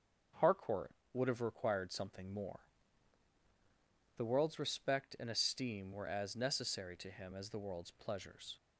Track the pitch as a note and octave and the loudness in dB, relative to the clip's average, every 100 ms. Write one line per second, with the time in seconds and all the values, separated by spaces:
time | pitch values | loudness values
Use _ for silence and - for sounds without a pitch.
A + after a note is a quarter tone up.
0 | _ _ _ - D#3+ F#3+ - G2 C#2+ - | _ _ _ 6 6 8 2 0 0 -12
1 | _ B2 B2+ A#2 A#2 - A#2 G2 F#2 - | _ 0 2 2 0 2 2 2 0 -4
2 | G2+ - F#2+ G2+ F#2+ - - _ _ _ | -6 -6 -6 -4 -4 -8 -16 _ _ _
3 | _ _ _ _ _ _ _ _ _ _ | _ _ _ _ _ _ _ _ _ _
4 | _ - A2+ B2+ D#3+ - C#3 - - C3+ | _ -4 2 4 4 2 -4 -2 0 0
5 | - - A#2+ A2 - - B2+ G#2 F#2+ G2 | -2 -8 -4 0 0 0 -2 -2 -6 -6
6 | F#2+ G2+ G2+ A2 B2+ - B2 - F2+ F2 | -2 -2 -2 0 0 0 -2 -4 -6 -8
7 | F#2+ G2+ F#2 F#2+ G2 G#2+ G2+ F2 E2+ - | -10 -8 -8 -8 -6 -6 -4 -6 -8 -8
8 | - G2 E2 - - - _ | -4 -4 -4 -14 -14 -14 _